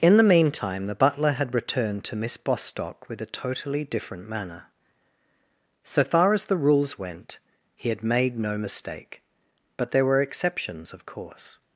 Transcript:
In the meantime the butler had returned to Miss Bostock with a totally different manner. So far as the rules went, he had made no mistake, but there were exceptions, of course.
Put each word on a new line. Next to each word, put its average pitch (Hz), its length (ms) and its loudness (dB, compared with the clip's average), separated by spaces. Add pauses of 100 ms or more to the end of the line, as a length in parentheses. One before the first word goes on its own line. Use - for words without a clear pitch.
In 185 160 8
the 226 60 8
meantime 143 640 4
the 104 80 -4
butler 143 380 4
had 127 200 -2
returned 110 520 -2
to - 100 -8
Miss 110 200 -4
Bostock - 720 -4
with 107 140 -10
a - 160 -10
totally 139 460 -4
different 95 440 -6
manner. 101 380 -8 (1160)
So - 200 0
far 175 300 4
as 208 120 -2
the 190 120 0
rules 143 400 2
went, 90 400 -10 (380)
he - 140 -4
had 110 120 -2
made 120 340 0
no 107 220 -2
mistake, - 640 -10 (560)
but - 140 -4
there 135 140 4
were 135 140 2
exceptions, 139 720 -6
of - 140 -18
course. - 540 -14 (160)